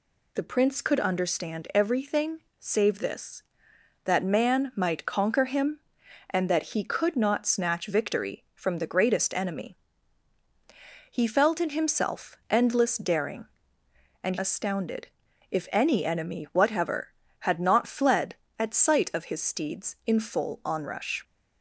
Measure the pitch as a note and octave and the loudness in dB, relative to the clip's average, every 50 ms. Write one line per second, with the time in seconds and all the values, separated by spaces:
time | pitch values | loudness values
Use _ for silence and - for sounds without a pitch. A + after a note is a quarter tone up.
0 | _ _ _ _ _ _ _ - E3 - - - B3+ C4+ C4+ - - - D4 - | _ _ _ _ _ _ _ -6 -6 -2 2 2 2 2 2 -2 0 0 0 2
1 | - F#3+ F#3 F3 F3+ F3 - - F3 D#3+ E3 D#3+ D#3+ - - G#3 G#3 G#3 B3 C4 | 2 0 0 0 -2 -2 -4 -6 -6 -8 -8 -10 -10 0 2 2 4 4 0 -2
2 | C#4 - - D4 D4+ D#4+ D#4+ D#4+ _ _ _ _ - - - G#3+ G3+ G#3 G3+ - | -2 0 0 0 0 0 -6 -8 _ _ _ _ -10 -2 0 2 4 2 2 0
3 | - - - - - - - - _ _ _ _ _ _ _ _ _ _ _ _ | -4 -6 -6 -8 -12 -16 -18 -20 _ _ _ _ _ _ _ _ _ _ _ _
4 | _ - F3+ D3+ - F#3+ G3 A3 A#3 A#3+ B3+ C4 C#4 B3+ _ G3+ F#3 F3 E3 - | _ 0 0 2 2 2 2 4 4 4 2 0 0 -2 _ -2 0 0 -2 -2
5 | - - - G#3 G3 A3 A3 C#4 C4 B3+ B3+ C#4+ C#4 D4 D4+ - _ _ _ _ | -6 -4 0 0 0 2 2 2 0 2 0 0 0 0 -2 -6 _ _ _ _
6 | _ - - - - - - F#3 F#3 E3+ E3+ D#3 - - - A3 G3+ - - - | _ -20 -20 -20 -12 -4 -2 0 2 2 2 0 0 -2 -4 -4 -2 -2 -2 0
7 | D#4+ E4+ E4 C4 A3 G#3 G#3 - - - - - F3 F3 E3+ E3+ - - E3+ G#3 | 0 0 0 0 0 0 0 0 -2 -4 -2 -2 -2 -2 -2 -4 -6 0 -2 -2
8 | A3+ - G3+ B2+ G2+ G2 - - _ _ _ _ - F#3+ F3 D#3+ E3+ D#3 - F#3 | 0 0 -4 -2 -2 -4 -8 -10 _ _ _ _ -4 -2 -2 -2 -4 0 2 2
9 | G3+ B3 G#3+ E3+ - - - - F#3+ F3+ D#3+ B2 - - F#3+ _ _ _ _ _ | 4 4 2 0 -2 -2 -2 -4 -4 -4 -6 -8 -10 -12 -16 _ _ _ _ _
10 | _ _ _ _ _ _ _ _ _ _ _ _ _ - - - - - - - | _ _ _ _ _ _ _ _ _ _ _ _ _ -20 -20 -20 -20 -20 -20 -20
11 | - _ _ - A#3 A3 - C#4+ C#4 D#4+ E4 E4 E4+ D4+ C#4+ D#4 D#4+ D4+ - - | -20 _ _ 0 0 2 4 4 4 4 4 2 -2 -2 0 0 0 0 0 0
12 | - - - - - - - _ _ _ - A#3 B3 A#3+ A#3 A#3+ A#3 A#3 - - | -2 -2 -2 -8 -12 -20 -20 _ _ _ 2 4 4 4 4 2 2 2 0 -4
13 | - F#3 E3+ D#3 C#3+ C#3 C#3 - A3 _ _ _ _ _ _ _ _ _ _ _ | 0 0 0 0 0 -4 -8 -12 -16 _ _ _ _ _ _ _ _ _ _ _
14 | _ _ _ _ - F#3 F#3 F#3+ G3 - - - - G3+ G3 G3 F#3 D3+ - - | _ _ _ _ -4 -4 -2 -2 -4 -4 -4 -4 -2 -2 -2 -2 -4 -6 -8 -10
15 | - - _ _ _ _ _ _ _ _ - F#3 - - - G3+ B3+ E4+ C#4 F#3 | -12 -14 _ _ _ _ _ _ _ _ -4 -4 -4 0 2 2 4 4 2 2
16 | C#3+ D#3+ E3 E3+ D#3+ E3+ F#3 - D3 - _ F3 G3+ A3+ G#3+ G3 E3+ - - - | 2 0 -2 -2 -4 -6 -6 -8 -10 0 _ 4 4 4 4 -2 0 0 -2 -4
17 | - - _ _ _ _ _ _ - G3 E3+ E3+ F3 F#3 G3+ A#3+ - - - - | -6 -10 _ _ _ _ _ _ 0 0 0 2 4 4 4 4 2 -2 -4 2
18 | C#4 C#4 A3+ E3+ - F3 - _ _ _ _ - A3+ A3 - - - - D#4 C4+ | 2 4 4 4 0 -4 -8 _ _ _ _ -4 -4 -2 2 2 4 4 4 4
19 | F3+ - - E3+ - - E3 D#3+ - - - - D#3 D3 - F#3 - - - _ | 2 0 -4 -6 -4 -6 -8 -4 -4 -6 -4 -4 -4 -4 -6 -6 -8 -12 -12 _
20 | _ - A3 A3 A3 - - E3 D3 - C#3 - _ E3+ D#3+ D#3 D3 C#3 - - | _ 2 2 2 0 -2 -4 -4 -2 -2 -6 -8 _ -4 -4 -4 -4 -6 -8 -8
21 | - - - - - _ _ _ _ _ _ _ | -6 -6 -8 -8 -8 _ _ _ _ _ _ _